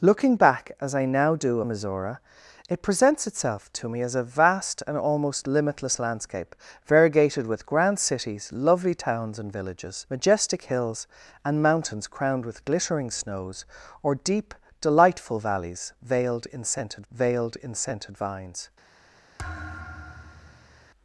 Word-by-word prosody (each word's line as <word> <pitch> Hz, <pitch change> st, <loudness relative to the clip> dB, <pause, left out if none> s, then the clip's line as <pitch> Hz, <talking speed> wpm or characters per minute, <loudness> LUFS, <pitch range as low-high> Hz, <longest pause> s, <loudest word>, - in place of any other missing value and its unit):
Looking 240 Hz, +7 st, +6 dB
back 215 Hz, -, +5 dB
as 140 Hz, 0 st, -4 dB
I 135 Hz, -1 st, +1 dB
now 140 Hz, +4 st, +3 dB
do 125 Hz, -7 st, 0 dB
Mizora, 100 Hz, -4 st, -5 dB, 0.5 s
it 175 Hz, 0 st, -4 dB
presents 265 Hz, -, +4 dB
itself 125 Hz, -, -4 dB
to 120 Hz, -, -6 dB
me 120 Hz, +1 st, -5 dB
as 125 Hz, +1 st, -3 dB
a 130 Hz, -, +1 dB
vast 165 Hz, +10 st, +3 dB
and 150 Hz, -, -3 dB
almost 145 Hz, -2 st, -1 dB
limitless 145 Hz, -2 st, 0 dB
landscape, 115 Hz, -2 st, -6 dB, 0.3 s
variegated 150 Hz, -3 st, +5 dB
with 110 Hz, -1 st, -5 dB
grand 180 Hz, +7 st, +2 dB
cities, 115 Hz, -, -2 dB
lovely 175 Hz, +8 st, +3 dB
towns 115 Hz, -6 st, -4 dB
and 105 Hz, -2 st, -9 dB
villages, 95 Hz, -2 st, -10 dB
majestic 185 Hz, +7 st, +2 dB
hills 120 Hz, -4 st, -3 dB, 0.4 s
and 145 Hz, +1 st, 0 dB
mountains 155 Hz, -10 st, +1 dB
crowned 135 Hz, +2 st, -3 dB
with 115 Hz, +2 st, -12 dB
glittering 150 Hz, -4 st, -1 dB
snows, 95 Hz, -3 st, -7 dB, 0.4 s
or 145 Hz, -2 st, +1 dB
deep, 195 Hz, +9 st, -3 dB, 0.3 s
delightful 160 Hz, -7 st, +5 dB
valleys 95 Hz, -5 st, -5 dB
veiled 125 Hz, -1 st, -1 dB
in 125 Hz, -5 st, -12 dB
scented 105 Hz, -1 st, -4 dB
veiled 120 Hz, -1 st, -1 dB
in 120 Hz, -5 st, -11 dB
scented 100 Hz, -1 st, -5 dB
vines. 95 Hz, -3 st, -8 dB
130 Hz, 130 wpm, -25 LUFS, 110-155 Hz, 0.5 s, Looking